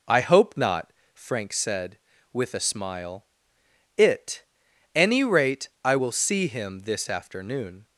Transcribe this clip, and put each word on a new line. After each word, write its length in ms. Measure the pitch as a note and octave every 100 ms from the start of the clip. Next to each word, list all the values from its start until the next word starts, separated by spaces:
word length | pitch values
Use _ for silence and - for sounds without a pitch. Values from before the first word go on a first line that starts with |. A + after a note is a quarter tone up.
| -
"I 140 | B2
hope 360 | B2 F3+ A3+ -
not," 340 | A#2 E2+ - _ _
Frank 400 | _ - B2 G2+
said, 460 | - - F#2+ F2+ - _ _ _
with 220 | B2 B2
a 60 | G2
smile. 680 | - G#2 F#2+ F2+ F2 F#2+ _ _ _ _ _ _ _ -
"It 480 | G#3 A#2 - - _ _ _ _ _
any 300 | D#3 F#3+ B3+
rate 440 | C4+ F3 C3+ C3+ - _
I 140 | B2+
will 180 | C#3 B2+
see 360 | - - G3 F3
him 320 | A#2 G2 F#2+
this 300 | G2+ G#2 -
afternoon." 760 | F#2 - G2 F#2+ C3+ G2 F#2 A2